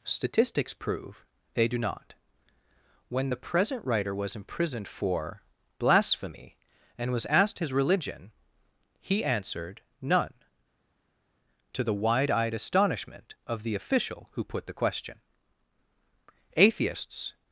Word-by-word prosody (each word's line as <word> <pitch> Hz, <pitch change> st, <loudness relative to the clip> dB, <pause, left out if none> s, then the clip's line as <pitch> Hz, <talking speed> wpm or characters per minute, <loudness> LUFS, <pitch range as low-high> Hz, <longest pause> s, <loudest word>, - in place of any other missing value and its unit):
Statistics -, -, +1 dB
prove -, -, -7 dB, 0.3 s
they 115 Hz, -, +4 dB
do 120 Hz, +1 st, -2 dB
not. 115 Hz, -4 st, -5 dB, 0.9 s
When 130 Hz, +2 st, -1 dB
the 125 Hz, -, -1 dB
present 205 Hz, +8 st, 0 dB
writer 100 Hz, -5 st, 0 dB
was 100 Hz, +2 st, -3 dB
imprisoned 120 Hz, -, -4 dB
for 90 Hz, -6 st, -4 dB, 0.4 s
"blasphemy," -, -, +3 dB, 0.4 s
and 120 Hz, +1 st, -3 dB
was 120 Hz, -2 st, +2 dB
asked 195 Hz, +8 st, +4 dB
his 160 Hz, -7 st, -3 dB
religion, 135 Hz, -, 0 dB, 0.7 s
he 200 Hz, +3 st, 0 dB
answered 95 Hz, -6 st, -2 dB, 0.2 s
"None," -, -, +2 dB, 1.4 s
to 130 Hz, -, -1 dB
the 110 Hz, -3 st, 0 dB
wide 115 Hz, +7 st, +2 dB
eyed 115 Hz, 0 st, +1 dB
astonishment 195 Hz, -, 0 dB
of 115 Hz, -2 st, -5 dB
the 110 Hz, -2 st, -2 dB
official 255 Hz, -, -1 dB
who -, -, -4 dB
put -, -, -6 dB
the -, -, -12 dB
question. -, -, -2 dB, 1.4 s
Atheists 215 Hz, +3 st, +4 dB
120 Hz, 115 wpm, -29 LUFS, 105-165 Hz, 1.4 s, they